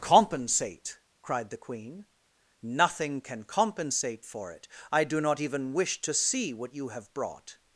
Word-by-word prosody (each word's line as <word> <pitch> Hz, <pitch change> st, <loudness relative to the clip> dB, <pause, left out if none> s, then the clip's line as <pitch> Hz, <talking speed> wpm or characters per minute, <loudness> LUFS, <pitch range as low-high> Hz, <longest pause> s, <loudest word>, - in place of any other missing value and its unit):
"Compensate!" 165 Hz, -, +4 dB, 0.2 s
cried -, -, -4 dB
the -, -, -8 dB
Queen. 125 Hz, -, -12 dB, 0.5 s
"Nothing 145 Hz, +3 st, +2 dB
can 125 Hz, -4 st, -10 dB
compensate 160 Hz, -, 0 dB
for -, -, -10 dB
it; -, -, -18 dB, 0.2 s
I 155 Hz, +1 st, +5 dB
do 155 Hz, +1 st, -1 dB
not 150 Hz, -1 st, +2 dB
even 140 Hz, -3 st, -3 dB
wish 185 Hz, +2 st, +1 dB
to 155 Hz, -, -1 dB
see 255 Hz, -, +3 dB
what 125 Hz, +2 st, -10 dB
you 140 Hz, -3 st, -7 dB
have 110 Hz, -3 st, -13 dB
brought." -, -, -8 dB
145 Hz, 155 wpm, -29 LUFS, 125-165 Hz, 0.5 s, I